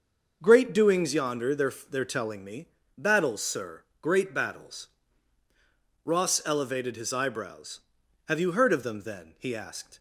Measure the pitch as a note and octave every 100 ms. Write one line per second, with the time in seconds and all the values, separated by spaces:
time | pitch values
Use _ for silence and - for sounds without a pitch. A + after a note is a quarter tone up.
0 | _ _ _ _ E3 A#3+ A#3+ F3+ G#3+ F#3
1 | D#3 D3+ B2+ A#2+ B2 C#3+ C#3 - - C3+
2 | B2+ C#3 A2 G#2 G2 A2+ E3 _ _ -
3 | E3+ G#3+ D3 G#2 - A#2 F2+ D#2+ _ _
4 | D3 F#3+ G3 C#3 A#2 F2+ - - - _
5 | _ _ _ _ _ _ _ _ _ _
6 | - E3+ F#3 - E3 D3 B2+ C3 B2 A#2
7 | A2 B2+ C3+ A2 F#2 D#2 D2+ - _ _
8 | _ _ - D#3 F3+ F3+ B3+ D#3 A#2+ G#2+
9 | F#2+ G2 D#2+ _ C3 A2 F2+ - - -